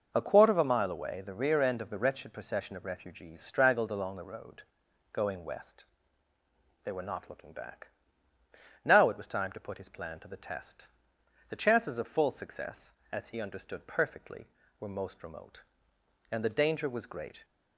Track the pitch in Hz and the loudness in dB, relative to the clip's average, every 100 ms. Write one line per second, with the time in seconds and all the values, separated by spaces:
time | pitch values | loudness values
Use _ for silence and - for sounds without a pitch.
0 | _ 151 - 202 220 180 139 120 98 80 | _ -2 6 8 10 6 4 2 2 -2
1 | - 92 98 95 139 156 131 120 107 104 | -6 -6 -8 -2 2 4 4 0 -6 0
2 | 123 135 117 - 98 104 - 92 92 90 | 0 0 -12 -12 -4 -4 -4 -8 -8 -8
3 | 90 85 85 82 - - 131 117 110 101 | -10 -14 -16 -14 -6 4 4 4 0 -2
4 | 95 95 90 110 - - - _ _ _ | -4 -6 -10 -12 -14 -20 -20 _ _ _
5 | _ - 104 95 78 62 - - - _ | _ -2 0 -2 -6 -8 -10 -20 -20 _
6 | _ _ _ _ _ _ _ _ - 92 | _ _ _ _ _ _ _ _ -8 -6
7 | 92 95 - 87 76 - 58 - - _ | -6 -6 -8 -18 -14 -12 -14 -14 -20 _
8 | _ _ _ _ _ - - - 139 202 | _ _ _ _ _ -20 -20 -10 6 8
9 | 143 101 - 107 95 107 - 98 95 - | 8 2 -4 -4 -2 -6 -10 -10 -12 -8
10 | 85 80 98 98 - 78 - - - _ | -8 -8 -12 -14 -10 -10 -10 -20 -20 _
11 | _ _ _ _ _ - - 226 233 117 | _ _ _ _ _ 0 4 4 2 -4
12 | 110 - 143 - - - - - - _ | -2 2 2 0 -10 -8 -8 -10 -20 _
13 | _ 104 - 113 101 95 - 92 - - | _ -8 -6 -6 -6 -8 -8 -10 -4 0
14 | 151 - - - - _ _ _ 104 98 | 0 -2 -14 -14 -16 _ _ _ -8 -4
15 | 95 - 82 76 - - _ _ _ _ | -6 -8 -14 -14 -16 -20 _ _ _ _
16 | _ _ _ 113 110 104 151 156 147 120 | _ _ _ -2 0 2 2 2 -2 -4
17 | - 85 76 - - _ _ | -6 -10 -10 -12 -20 _ _